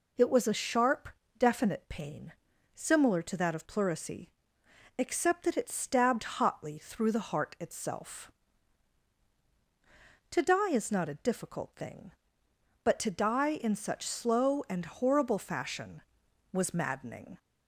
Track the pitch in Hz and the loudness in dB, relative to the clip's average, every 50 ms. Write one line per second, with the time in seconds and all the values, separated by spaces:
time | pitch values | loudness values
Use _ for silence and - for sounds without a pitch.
0 | _ _ _ - 247 - - 247 - 214 214 - - - - 233 233 254 294 - | _ _ _ 2 4 6 6 4 4 4 -2 -2 -4 0 2 4 4 4 2 0
1 | _ - - _ _ _ _ _ 247 240 226 - 226 202 156 - _ _ - - | _ -20 -20 _ _ _ _ _ 4 4 4 4 0 0 0 -2 _ _ -12 -10
2 | - 143 135 120 131 165 - _ _ _ _ _ _ _ _ - - - 320 311 | -10 -10 -12 -14 -14 -16 -18 _ _ _ _ _ _ _ _ -12 2 4 4 6
3 | 285 247 190 170 165 - - 160 180 170 160 156 - - - 220 202 185 160 - | 6 4 4 2 0 -4 -2 0 0 0 0 -4 -10 -4 -2 0 0 0 0 -2
4 | - - - - 175 _ _ _ _ _ _ _ _ _ _ - - - _ - | -6 -10 -10 -12 -12 _ _ _ _ _ _ _ _ _ _ -20 -20 -12 _ -4
5 | 262 - - - - 339 349 - - 349 - - - - - - - - - 247 | -4 -2 -2 0 0 0 0 2 -2 -2 -2 -2 -4 -4 -8 -8 -4 0 2 4
6 | 247 254 254 220 - - - - 247 214 - - - 151 151 156 - - - - | 4 4 2 0 -4 -8 -2 2 2 2 2 0 -10 -12 -12 -12 -14 -16 -6 0
7 | 220 220 214 226 190 - - 156 143 - - _ 175 - - - - 156 - - | 0 0 0 0 -2 -2 -2 -2 -2 -2 -6 _ -12 -12 -12 -8 -6 -6 -6 -6
8 | - - - - - - _ _ _ _ _ _ _ _ _ _ _ _ _ _ | -10 -14 -16 -16 -18 -20 _ _ _ _ _ _ _ _ _ _ _ _ _ _
9 | _ _ _ _ _ _ _ _ _ _ _ _ _ _ _ _ _ _ - - | _ _ _ _ _ _ _ _ _ _ _ _ _ _ _ _ _ _ -20 -20
10 | - - - _ _ _ - 349 302 - 370 381 415 392 302 226 - - 208 190 | -20 -20 -20 _ _ _ 0 0 4 4 4 4 4 2 2 0 0 0 -2 -2
11 | 165 151 143 - _ 247 214 - - - - - - - _ - 143 - - - | -2 -2 -6 -4 _ -2 -2 -2 -8 -10 -8 -10 -10 -10 _ -12 -12 -12 -12 -16
12 | - 190 _ _ _ _ _ _ _ _ _ _ _ _ _ _ _ 233 196 - | -20 -20 _ _ _ _ _ _ _ _ _ _ _ _ _ _ _ 0 2 2
13 | - 226 170 - 208 214 233 262 285 302 311 294 - 226 208 - - - 139 - | -2 -4 -2 0 0 0 2 2 0 0 -2 -2 0 -2 -2 -2 -2 -6 -6 -6
14 | - - - - - 233 226 240 262 269 277 285 - - 185 180 165 160 - - | -6 -8 -8 -4 0 2 2 4 4 2 0 0 -4 -4 -6 -6 -6 -8 -6 -2
15 | 247 254 277 294 277 240 214 185 - - 180 127 143 - - - 120 95 87 - | 2 4 4 4 4 2 0 -2 -2 -6 -6 -6 -6 -6 -8 -10 -10 -12 -14 -18
16 | - _ _ _ _ _ _ _ _ _ - 185 180 - - 170 147 135 135 139 | -20 _ _ _ _ _ _ _ _ _ -2 -2 -2 0 0 -2 -2 -2 -4 -4
17 | - 117 - - - - - - _ _ _ _ _ | -6 -12 -12 -12 -14 -18 -20 -20 _ _ _ _ _